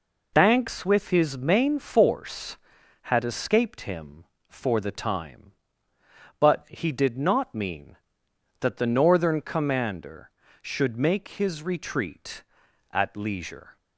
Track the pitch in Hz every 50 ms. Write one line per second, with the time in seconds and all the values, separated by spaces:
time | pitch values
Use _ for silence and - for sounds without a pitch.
0 | _ _ _ _ _ _ - 156 175 208 233 254 233 - - - - 185 202 202
1 | - - 180 175 165 147 131 127 127 147 185 226 262 285 294 277 - - - 240
2 | 196 120 82 - - - - - - - - _ _ _ _ _ _ _ _ _
3 | _ - 127 120 113 120 - - - - 214 220 240 214 - - - 113 92 82
4 | 78 71 71 80 - _ _ _ _ _ - - - 135 117 110 98 101 95 -
5 | - 113 98 90 82 73 62 50 - 98 _ _ _ _ _ _ _ _ _ _
6 | _ _ _ - - - _ _ 147 151 - - _ _ - - - 165 135 123
7 | 139 131 117 127 139 175 214 262 262 _ - 110 101 92 85 73 71 65 - _
8 | _ _ _ _ _ _ _ _ _ _ _ _ - 123 - - 123 117 117 127
9 | 147 170 180 175 165 170 156 151 - - - 165 151 143 135 127 120 110 95 82
10 | 69 71 80 78 - _ _ _ _ _ _ _ _ - - - 143 127 110 117
11 | 135 160 185 202 _ - - - 202 196 165 151 156 180 180 165 - - - -
12 | 104 85 - _ _ - - - _ _ _ _ _ _ _ _ _ _ - 98
13 | 101 - _ 104 104 107 101 92 85 - - 67 - - _ _ _ _ _